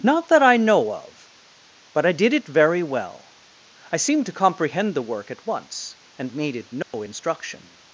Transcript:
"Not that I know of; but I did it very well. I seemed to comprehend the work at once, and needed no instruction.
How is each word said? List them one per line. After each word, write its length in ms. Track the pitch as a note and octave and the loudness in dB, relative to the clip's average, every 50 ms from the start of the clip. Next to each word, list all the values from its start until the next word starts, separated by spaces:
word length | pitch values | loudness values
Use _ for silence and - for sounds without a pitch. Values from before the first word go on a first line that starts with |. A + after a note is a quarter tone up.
| F3+ | 2
"Not 260 | A#3 D4 E4 E4+ - | 2 2 2 2 4
that 120 | E4 D4+ | 4 6
I 160 | C#4 B3+ B3 | 6 6 4
know 360 | A#3 A3 A3 G#3+ E3+ A#2 G#2 G2 | 4 4 4 4 4 2 0 -4
of; 360 | E2 - - - - - _ _ _ _ _ _ _ _ _ _ _ _ _ _ | -8 -12 -18 -20 -20 -20 _ _ _ _ _ _ _ _ _ _ _ _ _ _
but 140 | D3+ D3+ | 0 0
I 40 | F3+ | 0
did 220 | F3 C#3+ G3+ A#3+ C#4+ | 2 2 2 2 2
it 140 | D4 - | 0 -4
very 340 | - C3+ D#3+ D3+ D#3 E3+ F3+ | 0 2 4 4 4 4 0
well. 560 | F3 D3 C3+ A#2+ G2 F2 - - - - - - - _ _ _ _ _ _ - - - | -2 -4 -4 -6 -6 -8 -14 -18 -20 -20 -20 -20 -20 _ _ _ _ _ _ -20 -10 -6
I 60 | - | -4
seemed 280 | E3 - - D4 D4+ B3+ | -2 0 0 0 0 0
to 160 | F#3+ F3+ - | -2 -2 0
comprehend 540 | F#3+ F#3 E3+ - E3 C#3+ B2+ F3 G#3 G#3+ E3 | 0 0 2 0 -4 -2 -2 -2 -4 -2 -2
the 100 | C#3 A#2+ | -4 -4
work 240 | A2 A#2 G#2 G2+ - | -4 -6 -8 -8 -12
at 160 | B2+ - _ | -14 -12 _
once, 500 | A3 G3+ A#2 - - - - - - - _ _ _ _ | -6 -6 -6 -8 -12 -14 -14 -14 -14 -18 _ _ _ _
and 160 | - C3 B2+ A2+ | -12 -10 -10 -6
needed 400 | D3 D3+ D3 B2 A#2+ G#2 _ A#2 | -6 -6 -6 -6 -8 -12 _ -10
no 300 | C3+ E3+ _ - - | -10 -10 _ -8 -10
instruction. 760 | G#2+ G2+ G#2+ - - E3 D#3+ - - - - - F2 - _ _ _ _ | -10 -10 -12 -8 -6 -6 -6 -6 -10 -16 -16 -18 -20 -20 _ _ _ _